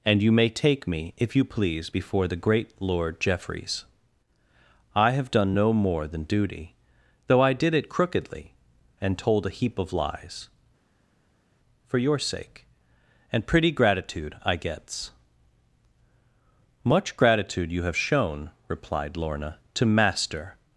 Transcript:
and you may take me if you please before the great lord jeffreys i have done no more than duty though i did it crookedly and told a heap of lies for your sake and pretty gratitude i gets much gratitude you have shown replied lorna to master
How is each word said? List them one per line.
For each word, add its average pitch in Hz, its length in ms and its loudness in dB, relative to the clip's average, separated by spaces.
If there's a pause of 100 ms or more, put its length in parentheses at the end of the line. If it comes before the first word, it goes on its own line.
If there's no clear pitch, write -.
and 104 180 4
you 110 100 4
may 113 180 6
take 139 380 0
me 85 300 -4
if - 180 -2
you 135 100 4
please 82 440 -4
before 95 420 -2
the 87 80 -4
great 107 440 0
lord 87 380 -2
jeffreys - 680 -4 (1080)
i 110 160 6
have 131 200 -4
done 98 260 2
no 104 180 4
more 90 340 2
than 80 160 -8
duty 95 520 -4 (520)
though 127 140 6
i 135 120 4
did 156 200 0
it 151 160 -2
crookedly - 680 -4 (460)
and 95 160 0
told 107 300 0
a 92 40 -2
heap - 280 -4
of 90 140 -4
lies - 560 -6 (1400)
for 131 100 -2
your 135 220 0
sake - 480 -10 (640)
and 110 160 -2
pretty 165 240 4
gratitude 95 720 0
i 92 120 2
gets - 560 -10 (1700)
much 156 300 0
gratitude 101 560 2
you 87 120 -2
have 87 120 -2
shown 80 560 -2 (160)
replied 73 480 -6
lorna 78 440 -6 (160)
to 127 100 0
master 104 720 0 (200)